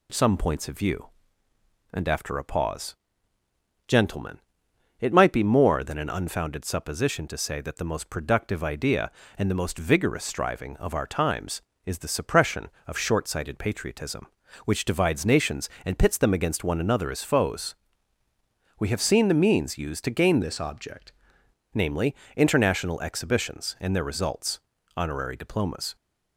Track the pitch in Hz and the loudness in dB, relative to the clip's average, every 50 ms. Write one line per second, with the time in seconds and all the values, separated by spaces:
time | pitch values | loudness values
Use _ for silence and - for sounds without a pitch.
0 | _ _ - - 135 113 98 85 - 87 76 73 - - 69 - 101 98 71 - | _ _ 0 2 4 4 4 2 2 -2 -2 -2 -6 -10 -6 -2 -2 -2 -2 -2
1 | - - _ _ _ _ _ _ _ _ _ _ _ _ _ _ _ _ - 98 | -8 -18 _ _ _ _ _ _ _ _ _ _ _ _ _ _ _ _ -6 -4
2 | 87 85 76 - - - 69 69 69 - - 85 65 52 50 - - - - _ | 0 0 -2 -2 -2 -6 -8 -8 -6 -2 -2 -2 -2 -2 -4 -8 -12 -14 -14 _
3 | _ _ _ _ _ _ _ _ _ _ _ _ _ _ _ _ _ - 131 120 | _ _ _ _ _ _ _ _ _ _ _ _ _ _ _ _ _ 4 6 6
4 | 104 92 - 76 58 50 - - _ _ _ _ _ _ _ _ _ _ _ _ | 6 4 0 -8 -10 -10 -14 -16 _ _ _ _ _ _ _ _ _ _ _ _
5 | 117 127 - 180 196 170 - 117 104 104 113 139 143 107 80 65 69 73 76 76 | -2 4 8 8 8 8 6 2 2 4 6 6 6 6 4 2 -2 -6 -6 -6
6 | 76 73 - 95 92 82 - 92 82 78 71 76 - - - 87 - - 76 82 | -6 -4 -4 -4 -4 -4 -4 -4 -4 -4 -6 -8 -8 -4 -6 -4 -4 -6 -6 -2
7 | 127 143 - - 78 73 80 76 - - 76 73 71 76 - - 85 82 80 78 | -2 -4 -2 -6 -8 -10 -8 -8 -6 -6 -6 -6 -8 -10 -8 -6 -6 -6 -4 -6
8 | - _ - 92 76 - 113 110 - - 98 78 82 76 73 73 120 139 123 71 | -8 _ -8 -8 0 0 0 0 0 -4 -4 -4 -2 -4 -4 -2 0 0 0 0
9 | 53 - _ - - - - - 101 95 92 90 90 90 - - 80 82 143 180 | -2 -6 _ -20 -20 -20 -4 -2 0 0 2 0 -2 -4 -6 -8 2 2 4 4
10 | 185 85 57 - - - - - 64 64 62 - 65 65 69 71 - 85 85 76 | 4 -2 -2 -4 -8 -8 -4 -4 -4 -4 -4 -8 -10 -12 -12 -8 -8 -4 -4 -4
11 | 67 - - - 156 147 85 57 50 - - - _ _ _ _ _ 92 90 - | -6 -4 -2 -2 0 0 0 -4 -6 -10 -12 -12 _ _ _ _ _ -8 -8 -6
12 | - 80 - - 85 - - 165 143 - - - 55 - _ _ _ - - - | -6 -6 -6 -6 -6 4 4 4 4 4 -2 -8 -10 -12 _ _ _ -10 -6 -6
13 | - - 113 101 - - - 76 71 71 71 _ - 104 104 - - 65 - - | 0 2 2 2 2 -2 -6 -6 -6 -6 -10 _ -4 -4 -4 -4 -8 -12 -10 -10
14 | 76 73 - - - - _ _ _ _ - - - - 104 - - - 92 80 | -10 -10 -10 -12 -12 -18 _ _ _ _ -20 -8 -2 -2 -2 0 0 -2 2 2
15 | 92 82 80 71 78 107 131 151 - - 76 69 - - - - - 95 92 - | 2 2 2 0 2 4 4 4 4 0 -4 -6 -8 -10 -12 -8 -6 -6 2 4
16 | - 202 - - 143 110 95 87 85 85 80 - - 87 85 82 82 98 120 110 | 4 4 4 2 2 2 4 2 0 -2 -2 -2 -2 -2 0 0 2 0 0 0
17 | 87 67 64 - - - 147 139 101 71 50 - - - - _ _ _ _ _ | 0 -4 -6 -8 -2 0 2 2 2 0 -2 -8 -10 -10 -12 _ _ _ _ _
18 | _ _ _ _ _ _ _ _ _ _ _ _ _ _ _ _ 110 95 120 - | _ _ _ _ _ _ _ _ _ _ _ _ _ _ _ _ -2 -2 0 -2
19 | - - 196 226 226 202 170 151 175 220 196 101 73 - - - 73 73 76 - | 2 4 6 6 6 6 4 4 6 4 4 2 0 -2 -6 -8 -8 -8 -8 -6
20 | - 127 117 - 170 185 175 120 87 82 - - 80 73 73 - - - - - | -6 -4 0 2 2 4 4 2 2 0 -4 -6 -6 -8 -8 -10 -14 -16 -16 -16
21 | _ - _ _ _ _ _ _ _ _ _ _ _ _ _ 110 92 76 71 80 | _ -20 _ _ _ _ _ _ _ _ _ _ _ _ _ 0 0 0 0 0
22 | 110 139 - - - - - - 151 151 - 139 107 95 90 - - 90 82 - | 0 0 -2 -4 -20 -12 2 4 4 6 6 6 6 6 4 2 -2 -4 -4 -4
23 | - 85 - - - 80 123 113 - - - - - - - _ - 92 95 92 | -4 -6 -6 -8 -2 0 0 0 0 -4 -10 -8 -10 -10 -8 _ -2 0 0 0
24 | 76 71 71 - 95 76 - - - - - - _ _ _ _ _ _ _ 87 | 0 -2 -2 -2 -2 -4 -4 -4 -6 -8 -8 -8 _ _ _ _ _ _ _ -4
25 | 85 78 73 69 67 64 64 - - - - 110 104 87 - - - - - _ | -2 -2 -2 -4 -4 -6 -8 -10 -14 -6 -4 -2 -2 -2 -4 -6 -8 -10 -10 _
26 | _ _ _ _ _ _ _ | _ _ _ _ _ _ _